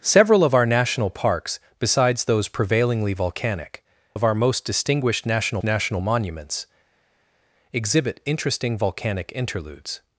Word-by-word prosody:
Several 210 -1 +7
of 145 -4 +4
our 125 -1 +6
national 120 -3 +1
parks - - -2 0.2
besides 125 -3 +3
those 110 -3 +1
prevailingly 110 -1 0
volcanic, 90 -2 -5 0.3
of - - -4
our 110 -1 +4
most 120 +3 +1
distinguished 120 +1 0
national 110 -2 -1
national 105 -4 -1
monuments, 95 -8 -3 1.1
exhibit 120 +7 0
interesting 140 -5 -1
volcanic 100 -1 -4
interludes. 100 - -7
115 Hz, 120 wpm, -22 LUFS, 100-125 Hz, 1.1 s, Several